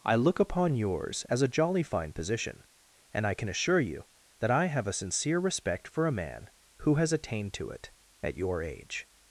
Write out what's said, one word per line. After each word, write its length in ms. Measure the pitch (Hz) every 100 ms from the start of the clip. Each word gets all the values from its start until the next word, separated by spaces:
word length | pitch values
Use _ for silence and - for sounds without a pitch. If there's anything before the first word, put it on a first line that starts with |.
I 120 | -
look 240 | 113 139 -
upon 360 | 196 180 175
yours 520 | 127 104 85 - - -
as 140 | 123
a 40 | 135
jolly 360 | 139 165 185
fine 300 | 156 98 78
position, 520 | - 82 113 - - - _ _ _ _
and 140 | - 107
I 80 |
can 140 | 95 107
assure 300 | - - 180
you 260 | 107 69 - _ _ _
that 100 | 110
I 160 | 131
have 220 | 180 143 101
a 60 |
sincere 460 | - 95 - 143 175
respect 480 | 185 - 95 87 -
for 200 | - 160
a 40 |
man 380 | 110 78 58 - _ _ -
who 180 | 151
has 180 | 147 160
attained 400 | 156 - 110 101
to 160 | - -
it 220 | - - - _ _
at 140 | - 69
your 260 | 92 87
age. 440 | 80 65 - - - _ _